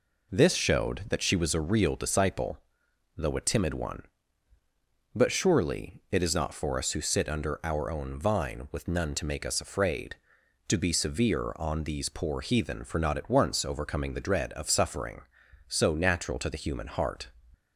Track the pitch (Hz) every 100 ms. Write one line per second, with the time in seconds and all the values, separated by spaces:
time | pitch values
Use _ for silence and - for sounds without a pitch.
0 | _ _ _ 95 175 - - 69 58 60
1 | - 85 - 95 82 82 76 113 85 65
2 | 64 - 98 - 53 - _ _ _ _
3 | _ - 78 67 - 120 82 67 55 50
4 | - _ _ _ _ _ _ _ _ _
5 | _ 104 123 - 190 151 76 53 - -
6 | _ 95 87 82 69 - 76 64 - 80
7 | - 101 78 76 76 - 82 76 60 78
8 | 65 67 101 104 69 57 67 80 - 85
9 | 80 73 73 71 65 - - - 95 64
10 | - - _ _ _ _ - 98 87 80
11 | 78 73 117 73 58 - 80 78 76 73
12 | 67 - 78 69 - 123 82 55 - 82
13 | 80 71 - 131 82 - 71 69 73 78
14 | 69 65 76 92 60 - 76 - 87 -
15 | 57 50 - _ _ - - - 101 78
16 | 92 85 - 62 82 76 82 64 69 -
17 | 69 - - - - - _